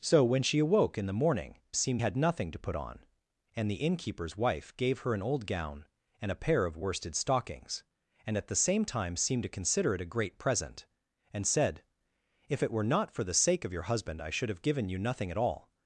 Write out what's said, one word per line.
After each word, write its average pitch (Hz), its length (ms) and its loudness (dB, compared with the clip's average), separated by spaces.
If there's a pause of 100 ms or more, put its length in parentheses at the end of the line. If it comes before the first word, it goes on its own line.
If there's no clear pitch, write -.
So 156 200 8
when 127 180 6
she - 160 2
awoke 156 400 4
in 101 80 -2
the 95 160 -2
morning, 98 380 0 (140)
seemed 123 280 0
had 104 160 2
nothing 143 340 0
to - 80 -10
put - 160 -4
on, 65 320 -8 (480)
and 107 160 0
the 101 80 0
innkeeper's 117 580 -2
wife 101 400 -2
gave 127 240 0
her 123 140 0
an 98 80 -2
old 120 240 -2
gown 78 400 -4 (340)
and 98 120 -2
a 87 40 0
pair 139 300 2
of 80 100 -4
worsted 92 380 -4
stockings, - 720 -4 (420)
and 110 100 -2
at 101 120 -2
the 98 80 -2
same 208 280 2
time 92 320 -2
seemed 123 280 0
to 101 120 -6
consider 113 380 0
it 90 80 -2
a 87 40 -4
great 104 340 -4
present, 80 480 -2 (440)
and 104 140 -2
said, 101 380 2 (640)
"If 143 160 0
it 131 80 0
were 110 120 2
not 165 300 0
for - 80 -4
the 90 120 -2
sake 175 300 2
of 95 80 -4
your 85 120 -4
husband 82 360 -2
I 78 100 -6
should 113 180 -2
have 101 180 -6
given 139 220 0
you 92 100 -2
nothing 101 320 -2
at 85 80 -2
all!" 107 320 0 (160)